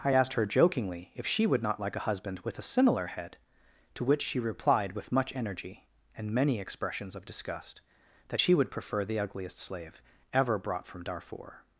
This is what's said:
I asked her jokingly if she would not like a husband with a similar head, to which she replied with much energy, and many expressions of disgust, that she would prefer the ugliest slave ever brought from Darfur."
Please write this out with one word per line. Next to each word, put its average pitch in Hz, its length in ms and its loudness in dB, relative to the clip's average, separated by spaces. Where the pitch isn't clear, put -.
I 139 100 4
asked 131 220 6
her 110 120 4
jokingly 104 680 2
if 123 120 -6
she - 200 2
would 135 160 2
not 107 180 -2
like 101 160 -2
a 104 40 -2
husband 98 420 -2
with - 180 -6
a - 40 -8
similar 127 460 4
head, - 300 -10
to - 80 -4
which 143 180 4
she - 180 -2
replied 113 520 2
with 98 200 -8
much 127 240 0
energy, 98 520 -8
and 107 160 -6
many 123 280 2
expressions 98 560 -6
of 95 100 -12
disgust, - 560 -8
that - 140 -2
she 180 140 4
would 143 160 4
prefer 104 340 -4
the 107 160 -2
ugliest 98 380 -6
slave 85 440 -10
ever 127 240 2
brought 92 280 -4
from 87 180 -12
Darfur." - 580 -10